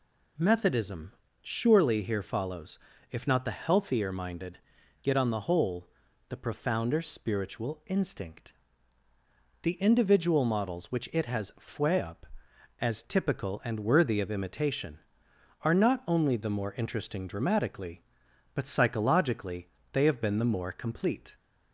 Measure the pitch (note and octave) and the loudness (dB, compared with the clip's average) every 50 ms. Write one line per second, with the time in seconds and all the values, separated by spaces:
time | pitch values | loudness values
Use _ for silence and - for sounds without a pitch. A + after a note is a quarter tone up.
0 | _ _ _ _ _ _ _ D3 E3 G3 A3+ A3 A3 F3+ C3 A#2+ G2+ F#2+ G2 E2 | _ _ _ _ _ _ _ 0 4 4 4 4 2 0 0 0 -2 -2 -6 -10
1 | D#2 F#2+ _ _ _ _ _ _ _ - - - - A#3 A3 G3+ E3 B2+ A2+ G#2+ | -10 -12 _ _ _ _ _ _ _ -10 -8 0 6 8 8 8 8 6 2 0
2 | F#2+ G2+ A2+ G#2 F#2+ - - G#2 F#2+ F#2 F#2 E2+ D#2 - - - - - - _ | 0 -2 -2 -2 -2 -2 -4 -2 -2 -4 -6 -8 -10 -12 -16 -16 -18 -20 -20 _
3 | _ _ - A#2 - D3 C3 B2+ B2+ B2 F#2+ - - - F3 G#3 G3 - C3+ A2+ | _ _ -8 -4 0 0 0 0 0 -4 -8 -6 0 2 2 2 2 0 0 0
4 | G2+ F#2+ F#2+ F#2 F2+ F2+ F2 E2+ F#2 F2+ F2 - _ _ _ _ _ _ _ _ | 0 -2 -2 -4 -6 -6 -8 -8 -10 -12 -14 -16 _ _ _ _ _ _ _ _
5 | _ C3+ C3+ C3+ C3 A#2+ A2+ G#2+ G2+ - F3+ F3 B2 F#2+ F2+ F2 - _ _ _ | _ 0 0 2 0 0 -2 -2 -2 0 2 2 2 0 -2 -8 -12 _ _ _
6 | _ _ _ _ _ _ A#2 - - A#2+ A2+ - - B2+ A2+ A2+ A#2 A#2+ C#3 D#3+ | _ _ _ _ _ _ -14 -6 -6 -6 -6 -4 -2 -2 0 0 0 0 0 -2
7 | E3 - - - _ - G#2 G2+ G2 - - - A2 C3 D#3+ - _ - F#3+ G3 | -2 -4 -8 -6 _ -2 -2 -2 -2 -6 -8 -8 -8 -8 -8 -10 _ -4 -2 -2
8 | F#3+ - - - F#2+ E2 E2 - _ - _ _ _ _ _ _ _ _ _ _ | -2 -2 -4 -8 -10 -12 -12 -18 _ -20 _ _ _ _ _ _ _ _ _ _
9 | _ _ _ _ _ _ _ _ _ _ _ _ - E3+ F3+ - F#3+ G#3 A#3 A#3 | _ _ _ _ _ _ _ _ _ _ _ _ -4 -4 -2 2 4 4 4 4
10 | A3 F3+ G3+ F#3+ D#3+ F3 E3 D3 C3 A#2 A2 G#2 G2+ F2+ F2 F2 - - B2+ A#2+ | 6 6 4 4 6 4 4 4 4 2 0 0 -2 -4 -6 -8 -6 -4 -6 -6
11 | - - - E3 - - B2 A2+ G#2 - - - - - - - D3 D3+ F3+ F3+ | -4 -2 -2 -2 -2 0 -2 -4 -4 -4 -10 -16 -20 -18 -4 0 0 2 2 0
12 | F#2+ D#2+ E2 _ - - - - - _ _ _ - _ _ _ B2 A#2+ G#2+ - | -2 -4 -10 _ -16 -16 -16 -16 -16 _ _ _ -20 _ _ _ -2 -2 -2 -2
13 | - _ - F#3+ - - C3 - - G2 G2 G#2+ - A#2+ A2+ G#2+ G#2 G#2+ C3 D#3+ | -6 _ -2 0 0 0 -4 -2 -4 -6 -6 -4 -4 -6 -4 -2 0 4 4 4
14 | E3 A#2+ A2 G2+ G2+ F2+ G#2+ G2 G2 F#2 - - D3+ D3 - - - E2 D2+ - | 4 4 2 0 0 -2 -2 -4 -4 -6 -4 -4 -4 -4 -4 -6 -10 -10 -14 -16
15 | _ _ _ _ _ _ _ _ _ _ _ _ - D#3 E3 F#3 G#3 A#3+ C4 C4 | _ _ _ _ _ _ _ _ _ _ _ _ 0 2 4 6 4 4 2 0
16 | - - E3+ E3+ D#3 C#3+ B2+ G#2 G2+ G#2+ G#2 G2+ G2 G2+ - - A2+ A2+ - A2 | 0 0 2 2 4 2 2 0 0 -2 -2 0 -2 -4 -4 -4 -4 -2 -4 -6
17 | - - - F#2+ F#2+ F#2 - G2+ A#2+ F3 G#3+ G#3+ C#3+ G2+ - - F#2+ E2+ E2+ - | -6 -4 -8 -8 -8 -6 -4 -2 0 0 0 0 0 -2 -6 -8 -10 -10 -10 -14
18 | _ _ _ _ _ _ _ _ _ _ _ C#3+ B2+ - - - B2+ A#2 - A#2 | _ _ _ _ _ _ _ _ _ _ _ -6 -4 -2 2 2 2 2 2 0
19 | G#2 B2 D3+ F3+ E3 C3+ A2+ - - F#2+ F2+ F2+ - _ _ _ _ _ - C3+ | 2 2 2 2 2 0 -4 -4 -6 -8 -8 -8 -10 _ _ _ _ _ 0 2
20 | C#3+ D#3 C#3+ B2 A#2 G#2 G2+ G#2+ A#2 A#2+ G#2+ F#2 F2 F2+ - - - A#2 A2+ - | 2 2 2 2 -2 -2 0 0 0 0 0 0 -2 -6 -8 -6 -8 -8 -6 -4
21 | - F3 G#2+ - - - - _ _ _ _ _ _ _ | -4 -4 -4 -4 -10 -20 -20 _ _ _ _ _ _ _